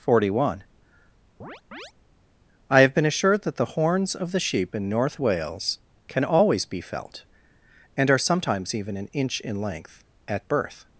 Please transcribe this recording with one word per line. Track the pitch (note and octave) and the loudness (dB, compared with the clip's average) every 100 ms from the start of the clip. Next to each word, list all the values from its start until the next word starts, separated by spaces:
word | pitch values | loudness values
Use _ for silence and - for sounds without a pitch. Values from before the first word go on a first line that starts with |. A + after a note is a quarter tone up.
(Forty | - A#2 G2+ G#2+ | 4 4 4 0
one. | C#3 F#2+ - _ _ _ _ _ _ _ C4+ - _ C#4 C#5+ _ _ _ _ _ _ _ _ | -2 -4 -12 _ _ _ _ _ _ _ -18 -18 _ -18 -18 _ _ _ _ _ _ _ _
I | C3+ | 6
have | C3+ | 6
been | E3 D3+ | 4 0
assured | - F#3+ G#3 | 2 2 2
that | F3 - | -2 -2
the | A#2+ - | -2 0
horns | D#3+ F#3 F#3+ - | 0 0 -2 -4
of | E3+ | -4
the | F#3 | -4
sheep | - A2+ F2+ | -2 -2 -2
in | A2 G2 | -4 -2
North | A2 C#3 - | 0 -2 0
Wales | C3 F2+ D#2 E2+ - - _ _ - | 0 0 -4 -6 -8 -8 _ _ -6
can | - | -4
always | C3+ E3 G#3 G#2+ | 2 4 4 2
be | - F#2 | -4 -8
felt, | - C2 - - - _ _ _ _ - _ - | -8 -10 -10 -18 -20 _ _ _ _ -20 _ 0
and | C3+ | 4
are | C3+ - | 4 4
sometimes | F3+ D3+ G2 F#2 | 0 0 -4 -4
even | A2 G2+ G2 | -6 -6 -8
an | G2 | -6
inch | D3 C3 - | -4 -4 -4
in | - G2+ | -6 -6
length, | G#2 E2 - - _ _ - | -4 -8 -12 -20 _ _ -6
at | G2+ _ | -6 _
birth. | C#3+ - - - | -2 -2 -12 -20